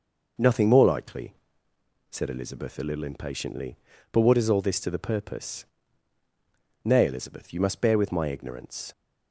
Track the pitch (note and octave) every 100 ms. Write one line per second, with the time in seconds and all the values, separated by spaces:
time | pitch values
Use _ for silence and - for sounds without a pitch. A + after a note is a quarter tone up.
0 | _ _ _ - A#2+ A#2 G#2+ B2+ G#2+ C2+
1 | - - A1+ _ _ _ _ _ _ _
2 | _ - C#2 B1+ A#1+ B1 C2+ - D2 D2+
3 | D2 C#2+ D2 C2+ - B1+ C2 - _ _
4 | _ A2+ A2+ B2 A2 G2+ G2 - - F2
5 | - A2 - A1+ - - - _ _ _
6 | _ _ _ _ _ _ _ _ A2 B2+
7 | E2 C2 - - - E2+ F#2+ - A#2 A2
8 | G2+ F2 D#2 C#2 B1+ B1 - - - _
9 | _ _ _